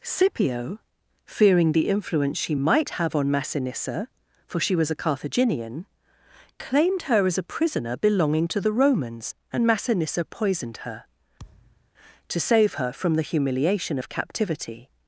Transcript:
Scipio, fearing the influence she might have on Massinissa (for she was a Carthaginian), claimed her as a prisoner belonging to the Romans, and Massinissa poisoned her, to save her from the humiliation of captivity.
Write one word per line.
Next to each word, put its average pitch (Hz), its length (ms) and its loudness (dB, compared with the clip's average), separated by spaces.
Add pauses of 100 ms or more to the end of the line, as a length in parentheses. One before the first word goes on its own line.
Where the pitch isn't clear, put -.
Scipio, 156 760 0 (460)
fearing 175 480 4
the 160 140 4
influence 156 480 0
she - 200 -2
might 156 380 2
have 165 220 -2
on 143 160 0
Massinissa 139 800 -4 (400)
(for - 100 -6
she 185 160 0
was 165 160 2
a 156 60 -2
Carthaginian), 147 920 -2 (720)
claimed 339 460 0
her 214 220 2
as 180 120 0
a 180 60 -4
prisoner 123 540 -2
belonging 165 500 2
to 190 140 -4
the 208 100 0
Romans, 190 640 0 (180)
and 233 160 2
Massinissa 190 560 0
poisoned 165 640 -4
her, 110 160 -10 (1300)
to 170 100 -4
save 220 340 4
her 127 200 -4
from 165 220 0
the 156 120 0
humiliation 143 680 0
of 127 120 -4
captivity. 131 800 -6 (180)